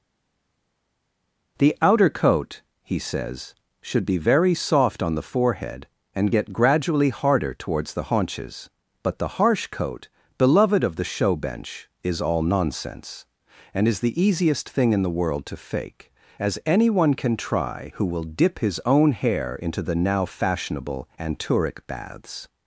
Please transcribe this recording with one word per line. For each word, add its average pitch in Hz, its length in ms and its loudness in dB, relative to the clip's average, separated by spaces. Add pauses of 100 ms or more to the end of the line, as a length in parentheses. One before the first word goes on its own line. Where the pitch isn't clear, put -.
(1600)
"The 147 220 4
outer 190 300 6
coat," 87 500 0 (220)
he 87 160 -4
says, 64 560 -6 (260)
"should 110 240 -2
be 92 140 0
very 147 340 2
soft - 480 0
on 82 140 0
the 78 100 -4
forehead 107 640 -2 (280)
and 98 180 2
get 107 200 0
gradually 143 600 2
harder 110 440 0
towards - 380 -4
the 85 120 -4
haunches, - 640 -4 (340)
but - 160 -2
the - 200 -4
harsh 214 280 2
coat 65 420 -8 (280)
beloved 180 460 4
of 87 140 -2
the 90 80 -2
show 95 320 0
bench 64 520 -10 (140)
is 87 180 -2
all 82 220 0
nonsense, 82 840 -2 (480)
and 101 140 2
is 113 140 0
the 120 200 0
easiest 175 480 2
thing 123 220 2
in 101 120 2
the 87 140 -2
world 78 280 -2
to - 120 -10
'fake,' - 540 -10 (280)
as 101 260 -2
anyone 190 480 4
can 120 240 0
try - 600 -4
who 101 100 0
will 85 180 -2
dip 80 360 0
his 104 260 -2
own 147 260 4
hair 82 440 -2
into 87 260 -4
the 85 140 -2
now 95 280 2
fashionable 73 840 -4 (120)
'anturic' 80 680 -4
baths. - 640 -12 (180)